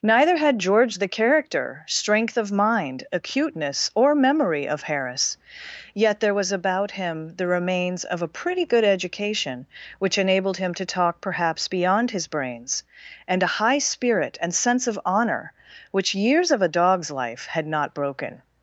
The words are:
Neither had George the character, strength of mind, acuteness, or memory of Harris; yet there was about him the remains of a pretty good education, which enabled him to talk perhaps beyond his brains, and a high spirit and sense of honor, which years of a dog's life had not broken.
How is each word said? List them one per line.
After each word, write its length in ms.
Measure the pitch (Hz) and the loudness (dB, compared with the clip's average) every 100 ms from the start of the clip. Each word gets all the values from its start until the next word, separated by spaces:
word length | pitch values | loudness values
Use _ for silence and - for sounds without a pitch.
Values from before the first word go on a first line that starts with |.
Neither 320 | 214 226 311 | 4 4 6
had 220 | 339 302 240 | 4 2 2
George 380 | 180 208 247 | 2 4 4
the 120 | 190 190 | 0 -4
character, 760 | - 226 302 294 147 127 135 | 0 2 2 2 -4 -4 -10
strength 500 | - - - 214 226 | -6 -4 0 0 2
of 160 | 240 208 | -2 -2
mind, 520 | 202 214 226 143 131 - | 2 2 2 -2 -8 -6
acuteness, 800 | 175 - 262 302 160 147 139 - | -8 -4 -2 -2 -4 -6 -4 -2
or 220 | 208 269 | 2 4
memory 520 | 302 262 311 214 151 139 | 6 4 4 0 0 -2
of 140 | 151 | -6
Harris; 560 | - 143 127 123 - - - - - - - | -4 -4 -4 -4 -6 -6 -18 -20 -18 -18 -12
yet 280 | 202 214 208 | 2 2 2
there 120 | 208 | 0
was 180 | 202 185 | 2 0
about 380 | 196 190 185 202 | 0 0 0 -4
him 460 | 196 180 160 160 | -4 -6 -6 -8
the 100 | 180 | -4
remains 580 | 180 180 175 180 180 180 | 0 0 0 0 -2 -4
of 200 | - 175 | -6 -6
a 100 | 170 | -6
pretty 320 | - 349 359 | -4 -4 -2
good 180 | 339 240 | 2 4
education, 840 | 208 190 180 - 208 214 143 123 131 - - - | 4 2 -2 -6 -4 -4 -4 -8 -12 -20 -20 -4
which 180 | 190 202 | 0 2
enabled 400 | 190 190 190 185 | 4 2 2 -2
him 160 | 190 | -4
to 140 | 170 185 | -4 -6
talk 340 | 185 175 165 | 2 0 0
perhaps 460 | 196 175 170 156 | -6 -2 -2 -2
beyond 460 | - 185 180 202 240 | -4 0 2 2 0
his 180 | 190 - | -4 -4
brains, 560 | 151 131 117 120 - _ - - - - | -4 -4 -8 -8 -8 _ -20 -20 -18 -2
and 160 | 185 | 0
a 140 | 180 - | 0 2
high 220 | 220 277 | 2 2
spirit 600 | - - 247 208 131 - | 0 -2 0 2 0 -4
and 140 | 170 | -4
sense 320 | - 240 247 254 | 0 2 2 0
of 100 | 208 | -2
honor, 460 | - 196 226 135 - _ - - - | 0 0 0 -2 -6 _ -20 -20 -2
which 240 | 190 190 | -2 0
years 380 | 196 214 311 359 | 0 2 4 4
of 100 | 247 | 2
a 60 | 180 | 2
dog's 420 | 170 180 185 151 | 4 4 2 0
life 360 | 139 120 117 - | -6 -6 -6 -6
had 200 | 165 156 | -6 -2
not 260 | 156 143 | -2 -2
broken. 480 | - 143 135 127 - _ _ | -2 -4 -4 -10 -10 _ _